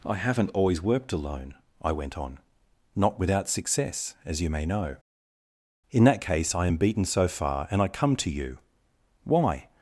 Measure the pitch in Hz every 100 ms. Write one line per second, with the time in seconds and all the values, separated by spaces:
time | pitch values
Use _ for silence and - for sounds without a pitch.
0 | - 101 113 123 101 101 95 85 95 127
1 | 127 87 73 69 67 - _ _ 82 76
2 | 69 78 67 67 _ _ _ _ _ -
3 | 101 - 90 98 - - - - - -
4 | - - - 80 85 76 78 104 80 67
5 | _ _ _ _ _ _ _ _ _ 123
6 | 123 107 - 80 82 87 90 82 98 107
7 | 95 - 90 - 71 69 73 98 95 -
8 | 143 131 90 71 65 64 _ _ _ _
9 | _ _ - 160 139 65 - _